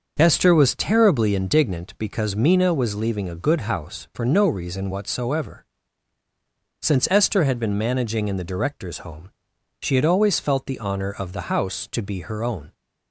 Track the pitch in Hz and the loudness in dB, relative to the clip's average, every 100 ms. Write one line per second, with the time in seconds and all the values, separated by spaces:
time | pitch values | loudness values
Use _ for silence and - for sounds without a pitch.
0 | _ - 165 - 185 165 139 - - 226 | _ 2 2 4 4 6 4 2 0 4
1 | 220 131 107 98 95 151 127 85 87 - | 4 4 2 2 2 2 2 -2 -6 -6
2 | 107 - 107 98 135 185 180 156 120 101 | -6 -2 -2 2 4 4 2 2 -2 0
3 | 113 104 92 85 135 160 107 92 76 - | -2 -2 -4 -2 0 0 0 -4 -4 -14
4 | - - 117 180 196 101 87 92 98 95 | -14 -4 0 2 2 0 -4 -4 -4 -4
5 | 104 - 123 156 127 - _ _ _ _ | -6 -4 -2 -2 -4 -12 _ _ _ _
6 | _ _ _ _ _ _ _ _ - 135 | _ _ _ _ _ _ _ _ 0 0
7 | - 202 - 202 139 123 110 101 110 131 | 2 2 2 2 0 0 0 0 0 -2
8 | 117 110 104 95 87 92 131 _ 92 - | -2 -2 -2 -2 -4 -2 -4 _ -10 -10
9 | 85 76 87 _ _ _ _ _ - 131 | -12 -12 -16 _ _ _ _ _ 0 2
10 | 151 185 214 - - 135 - 131 104 98 | 4 4 2 2 -2 -2 -2 -6 -4 -2
11 | 98 - 92 92 - 185 95 - - - | -4 -4 -6 -6 -2 -2 -2 -6 -6 -6
12 | 101 95 80 107 120 95 73 _ _ _ | -4 -6 -4 -4 -4 -4 -10 _ _ _
13 | _ | _